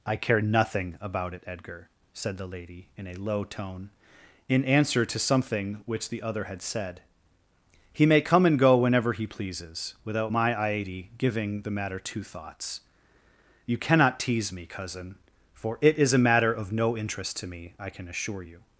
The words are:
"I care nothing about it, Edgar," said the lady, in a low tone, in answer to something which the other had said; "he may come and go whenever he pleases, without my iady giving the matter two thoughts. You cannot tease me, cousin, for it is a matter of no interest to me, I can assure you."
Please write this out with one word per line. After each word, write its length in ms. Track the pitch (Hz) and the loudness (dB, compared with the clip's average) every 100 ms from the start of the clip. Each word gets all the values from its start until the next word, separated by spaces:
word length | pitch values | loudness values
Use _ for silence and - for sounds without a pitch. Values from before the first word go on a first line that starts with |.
"I 100 | - | -4
care 260 | 110 - 110 | -4 2 2
nothing 560 | 104 110 110 101 90 82 | 4 4 2 -2 -4 -8
about 360 | 101 92 90 | -6 -6 -6
it, 80 | 90 | -8
Edgar," 440 | - 90 - 85 82 _ _ | -12 -14 -14 -16 -18 _ _
said 260 | - 110 95 | -8 -8 -6
the 100 | 92 | -10
lady, 400 | 90 87 90 - - | -10 -14 -18 -18 -14
in 80 | |
a 160 | 95 90 | -12 -8
low 220 | 104 104 | -4 -4
tone, 480 | 98 - 98 92 98 _ _ - - _ - | -4 -8 -8 -10 -14 _ _ -20 -20 _ 0
in 160 | 131 | 0
answer 400 | 135 139 147 123 | 4 2 4 0
to 140 | 113 110 | 0 -2
something 560 | - 135 - 107 98 104 | 2 2 2 -4 -4 -8
which 240 | - 110 - | -8 -8 -6
the 140 | 117 | -8
other 220 | 113 107 | -6 -6
had 180 | 98 92 | -8 -10
said; 400 | - 113 92 90 _ _ _ _ _ _ _ _ _ | -8 -6 -8 -12 _ _ _ _ _ _ _ _ _
"he 140 | - 151 | 4 6
may 120 | 151 | 6
come 280 | 147 175 180 | 6 6 6
and 100 | 143 | 6
go 180 | 131 | 6
whenever 380 | 127 123 123 117 | 6 6 4 2
he 140 | 107 107 | -2 -6
pleases, 680 | - 98 87 85 85 - - | -6 -8 -8 -12 -12 -14 -12
without 300 | 110 107 110 | -6 -4 0
my 220 | 113 117 | 2 2
iady 560 | 107 107 104 95 92 92 117 | 0 -2 -2 -4 -10 -12 -2
giving 460 | 131 110 104 104 | 0 0 -4 -6
the 80 | 104 | -4
matter 280 | 104 98 92 | -4 -4 -8
two 240 | - 107 | -8 -10
thoughts. 600 | 98 87 78 - - - _ _ _ _ _ _ _ _ | -10 -14 -14 -12 -12 -12 _ _ _ _ _ _ _ _
You 140 | - 117 | -6 -4
cannot 400 | - 160 135 - | 2 4 4 2
tease 340 | - 117 101 | -2 -2 -4
me, 140 | 90 85 | -10 -12
cousin, 480 | - 92 90 92 98 _ _ _ | -10 -10 -10 -14 -16 _ _ _
for 240 | _ 110 117 | _ -8 4
it 160 | 151 156 | 4 6
is 160 | 139 | 4
a 60 | 127 | 6
matter 340 | 120 117 113 | 6 6 4
of 180 | 113 95 | 0 -4
no 240 | 110 113 | 0 0
interest 420 | 113 107 - 95 - | 0 -6 -8 -8 -8
to 100 | 92 | -10
me, 260 | 87 87 - | -12 -16 -12
I 100 | 98 | -12
can 180 | - 87 | -10 -12
assure 360 | - - 98 | -8 -6 -8
you." 180 | 87 85 _ | -10 -18 _